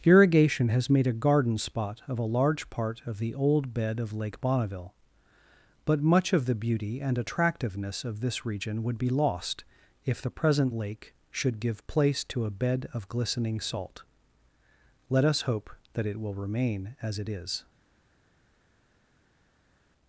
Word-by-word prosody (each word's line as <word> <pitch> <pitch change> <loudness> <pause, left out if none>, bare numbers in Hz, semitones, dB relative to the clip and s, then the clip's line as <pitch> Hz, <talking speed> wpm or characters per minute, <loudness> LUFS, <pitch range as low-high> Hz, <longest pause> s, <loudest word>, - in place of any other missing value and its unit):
Irrigation 165 -8 +8
has 120 +3 +1
made 135 -1 +6
a 130 - +2
garden 120 -2 +3
spot 110 +1 -4
of 130 -3 -4
a 115 -2 -2
large 140 +6 +1
part 115 0 -4
of 115 -4 -7
the 115 +1 -3
old 140 -1 +2
bed 110 -1 -2
of 110 -3 -4
Lake 110 -2 -6
Bonneville, 105 -9 -2 0.9
but 155 -1 +3
much 180 +5 +5
of 150 -9 +3
the 125 - +2
beauty 110 +1 -2
and 130 -3 -1
attractiveness 120 - -1
of 115 -4 -6
this 125 -1 -2
region 110 0 -4
would 120 +1 -2
be 125 +2 0
lost 135 - 0 0.4
if 125 - -2
the 125 - -4
present 145 -5 +2
lake 110 -2 -7 0.2
should 125 -5 -1
give 115 -1 -4
place 145 -3 +2
to 120 -4 -4
a 110 - -3
bed 125 +6 -1
of 110 -5 -6
glistening 115 -1 -1
salt. 105 - -6 1.1
Let 130 +1 +4
us 150 -1 +4
hope 110 -6 -3 0.3
that 115 -2 -2
it 105 +1 -4
will 105 -2 -5
remain 105 +1 -3
as 110 -2 -4
it 105 - -6
is. 95 -4 -5
120 Hz, 160 wpm, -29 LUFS, 110-135 Hz, 1.1 s, Irrigation